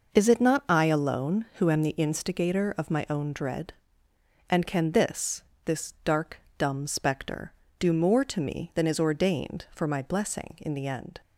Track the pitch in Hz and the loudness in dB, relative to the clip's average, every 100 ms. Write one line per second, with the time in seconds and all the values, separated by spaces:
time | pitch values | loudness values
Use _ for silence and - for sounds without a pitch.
0 | _ 214 208 233 247 277 - 165 160 151 | _ 4 6 6 6 4 2 2 4 2
1 | 143 127 139 202 220 - 170 156 151 - | 2 -2 0 -2 -4 0 2 4 0 0
2 | 151 151 - 180 175 190 202 - 151 156 | -2 -2 -4 -2 -2 0 -2 -4 -2 -4
3 | - 147 147 143 139 127 165 - _ _ | -2 -4 -4 -4 -4 -6 -10 -16 _ _
4 | _ _ _ _ _ 180 175 180 160 220 | _ _ _ _ _ 0 2 0 2 2
5 | 170 - - - _ _ - 160 - _ | 2 -2 -8 -8 _ _ -4 -4 -6 _
6 | - 156 165 - _ _ 143 135 143 - | 0 0 -2 -14 _ _ -2 -2 -6 -2
7 | 143 135 - - - _ _ _ 175 165 | -2 -2 -8 -10 -12 _ _ _ 0 2
8 | 175 240 277 - 139 - 170 - 160 151 | 4 2 2 -4 -4 -4 -4 0 0 2
9 | 160 151 190 156 - 175 - - 160 143 | 0 2 0 0 -4 -12 -14 -6 -2 -2
10 | 135 185 208 - - - 160 143 139 127 | -2 -4 -4 -8 -10 -10 -6 -6 -4 -6
11 | - - _ | -10 -18 _